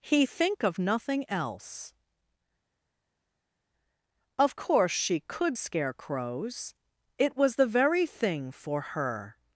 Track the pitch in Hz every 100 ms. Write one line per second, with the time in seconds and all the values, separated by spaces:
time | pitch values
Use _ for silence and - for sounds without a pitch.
0 | - 294 269 - 349 415 196 170 185 226
1 | - 277 - 190 131 92 - - - _
2 | _ _ _ _ _ _ _ _ _ _
3 | _ _ _ _ _ _ _ _ _ _
4 | _ _ _ - 277 - - 285 180 -
5 | - 170 - - 339 247 - 165 139 -
6 | - 135 123 123 226 - - _ _ _
7 | _ - 285 254 269 233 254 233 277 349
8 | 339 - 208 156 131 - - 147 - 156
9 | 131 110 104 - _